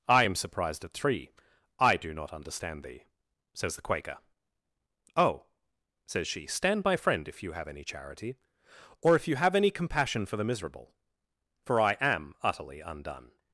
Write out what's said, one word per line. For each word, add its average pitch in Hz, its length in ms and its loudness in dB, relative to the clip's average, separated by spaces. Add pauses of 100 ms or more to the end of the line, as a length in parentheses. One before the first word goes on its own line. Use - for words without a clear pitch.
'I 123 160 8
am 98 140 2
surprised 85 480 -4
at - 80 -14
three; 107 380 -2 (480)
I 117 180 6
do 80 180 -6
not 78 180 -8
understand 76 520 -10
thee', 62 220 -16 (480)
says 87 220 -4
the - 60 -16
Quaker. 76 360 -4 (960)
'Oh!', 131 300 2 (600)
says 85 220 -2
she, 78 180 -8
'stand 196 380 0
my 185 120 4
friend 92 320 0
if - 160 -12
you 87 80 -8
have 80 160 -8
any 73 160 -12
charity, 73 520 -10 (680)
or 165 140 8
if - 120 0
you 151 80 2
have 180 200 2
any 202 140 6
compassion 143 560 -2
for 110 100 -6
the 104 80 -2
miserable; 90 500 -6 (720)
for 117 160 4
I 104 200 4
am 82 420 0
utterly 73 380 -4
undone!' 73 520 -10 (220)